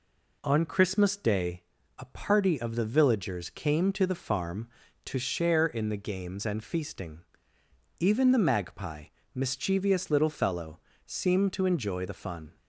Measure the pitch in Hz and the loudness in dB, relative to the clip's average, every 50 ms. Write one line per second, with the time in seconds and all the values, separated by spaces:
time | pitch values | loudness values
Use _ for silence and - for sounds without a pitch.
0 | _ _ _ _ _ _ _ _ - 139 139 156 165 - - - 185 180 - - | _ _ _ _ _ _ _ _ -2 0 2 2 2 0 4 2 2 4 4 2
1 | 202 196 - - - 113 104 95 90 87 90 - _ _ _ _ _ _ _ - | 2 2 0 0 2 2 2 2 0 -2 -4 -6 _ _ _ _ _ _ _ -14
2 | - - _ - - - 202 208 190 190 160 123 120 117 113 117 113 110 120 151 | -14 -14 _ -12 0 2 2 4 4 2 0 0 -2 -4 -2 -2 -2 2 4 4
3 | 151 135 113 101 - 101 92 87 85 - _ - - 151 151 156 180 196 190 - | 6 6 4 2 -2 -6 -6 -6 -8 -10 _ -4 -2 0 2 2 2 0 2 0
4 | 190 180 180 - - - 107 92 87 85 87 104 117 - _ - - _ _ _ | 0 0 0 -6 -2 -2 -2 0 0 -4 -6 -6 -8 -10 _ -20 -20 _ _ _
5 | _ - - 131 127 - - - 170 170 170 160 160 156 - 117 107 107 107 104 | _ -6 -6 -4 -4 -4 -4 -2 0 2 2 2 2 0 0 -2 -2 -2 -2 -4
6 | 101 107 98 92 90 90 92 101 - 110 104 107 - - - 170 151 - - - | -4 -6 -6 -6 -6 -6 -6 -4 -4 -4 -4 -4 -6 -4 -4 -4 -4 -6 -8 -10
7 | 92 80 78 82 - _ _ _ _ _ _ _ _ _ _ _ _ _ _ _ | -10 -10 -10 -14 -18 _ _ _ _ _ _ _ _ _ _ _ _ _ _ _
8 | 170 196 214 240 262 254 254 247 196 147 120 107 90 - - - 98 85 78 76 | 2 2 4 4 4 4 4 4 4 4 2 0 -2 -4 -8 -8 -8 -8 -8 -10
9 | 78 - _ _ _ _ _ 127 135 127 - - - - 190 190 185 202 190 180 | -14 -20 _ _ _ _ _ -4 -4 -4 -4 -6 -2 0 0 0 2 0 0 0
10 | - - 147 143 151 156 - - 113 98 90 87 80 80 85 - _ _ _ _ | 0 0 2 2 2 0 0 0 0 0 0 -2 -6 -8 -12 -16 _ _ _ _
11 | _ - - - - 185 180 185 202 196 - - 185 185 180 147 104 104 90 90 | _ -12 -12 -2 0 2 2 4 2 0 0 0 0 0 0 0 0 -2 -2 -2
12 | 92 90 98 - - 98 87 82 78 78 - _ _ | -4 -4 -6 -8 -8 -8 -8 -8 -10 -14 -18 _ _